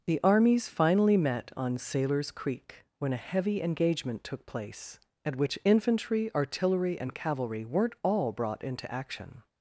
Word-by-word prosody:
The 160 -3 +1
armies 225 +5 +6
finally 200 +6 +5
met 135 - 0
on 125 -1 -2
Sailor's 140 +2 -1
Creek, 135 -3 -8
when 140 -2 -2
a - - -2
heavy 190 - -2
engagement 165 -7 -1
took - - -10
place, - - -10 0.2
at 150 -3 -3
which 140 +1 -1
infantry, 220 +1 +3
artillery 180 +5 0
and 130 0 -6
cavalry 125 -8 -4
weren't 200 - 0
all 200 0 +1
brought 110 -2 -5
into 130 -2 -7
action. 130 0 -9
155 Hz, 150 wpm, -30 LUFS, 130-200 Hz, 0.2 s, armies